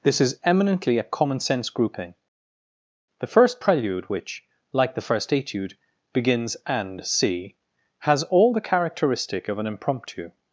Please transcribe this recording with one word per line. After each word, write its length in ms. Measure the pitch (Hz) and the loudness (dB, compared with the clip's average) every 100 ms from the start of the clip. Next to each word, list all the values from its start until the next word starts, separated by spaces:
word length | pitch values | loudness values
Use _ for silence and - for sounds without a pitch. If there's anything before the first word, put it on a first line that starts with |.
This 160 | 143 135 | 2 2
is 200 | 127 - | 2 2
eminently 540 | 175 185 196 185 - 117 | 2 2 2 0 2 0
a 60 | |
common 360 | - - 143 131 | -2 -2 0 0
sense 300 | - 127 117 | -2 -2 -2
grouping. 460 | - 110 - 87 - _ _ _ _ _ _ _ _ _ _ | 0 0 -2 -12 -14 _ _ _ _ _ _ _ _ _ _
The 80 | 240 | 4
first 360 | 220 247 - | 6 6 4
prelude, 500 | - 160 107 92 - | 0 2 0 -4 -4
which, 360 | 95 - - _ _ _ | -6 -6 -16 _ _ _
like 220 | 131 127 | -2 0
the 60 | - | -2
first 320 | - 110 - | -2 -2 0
etude, 420 | 143 139 101 95 - _ _ _ | -2 -2 -8 -8 -12 _ _ _
begins 440 | 127 120 120 117 - - | 0 2 0 -2 -8 -4
and 380 | 127 95 92 | -4 -4 -10
C, 500 | - - 113 90 95 _ _ _ _ _ | -6 -2 0 -2 -8 _ _ _ _ _
has 240 | - 143 | 0 0
all 280 | 160 180 233 | 2 4 4
the 80 | 220 | 2
characteristic 880 | - 185 165 - 147 120 - 95 - | -2 -2 -2 -2 -2 -2 -4 -6 -4
of 100 | 104 | -4
an 80 | 107 | -4
impromptu. 640 | 104 - 131 - - 85 _ _ | -4 -6 -6 -8 -12 -14 _ _